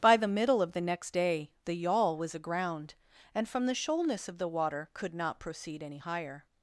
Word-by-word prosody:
By 225 0 +11
the 220 -1 +1
middle 220 +2 +5
of 170 - -2
the 175 - -2
next 175 0 -2
day 170 -4 +1
the 170 - -1
yawl 175 0 +3
was 165 0 -4
aground, 165 -1 -3 0.4
and 220 +1 +1
from 250 +2 0
the 255 - +2
shoalness 310 - 0
of 185 -3 -11
the 180 - 0
water 155 -2 -1
could 190 -5 -5
not 165 -2 -3
proceed 160 -1 -9
any 145 -1 -10
higher. 150 -2 -6
170 Hz, 210 wpm, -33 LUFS, 160-210 Hz, 0.4 s, By